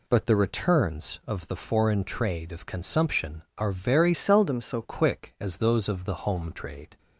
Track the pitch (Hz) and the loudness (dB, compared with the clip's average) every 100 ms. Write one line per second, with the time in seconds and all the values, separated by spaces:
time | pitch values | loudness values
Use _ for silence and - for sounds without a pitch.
0 | _ 117 - 104 98 - - 170 90 78 | _ 2 4 4 4 0 2 4 2 -2
1 | - - - 98 - - - 110 110 104 | -8 -10 -6 -6 -6 -10 0 2 2 2
2 | 95 - 110 85 82 85 - 90 - 156 | -2 -2 -2 -2 -6 -10 -8 -4 0 2
3 | 165 - 78 80 _ - 107 92 120 139 | 2 -2 -4 -10 _ -4 -2 0 2 4
4 | 175 170 - 208 185 123 - 117 - - | 4 2 4 4 4 -2 -4 -6 -6 0
5 | 151 - - _ 101 - 113 117 107 95 | 0 0 -10 _ -6 0 2 2 0 -4
6 | 92 92 - 90 82 - 78 71 76 - | -4 -4 -2 -2 -4 -8 -10 -12 -16 -20
7 | _ | _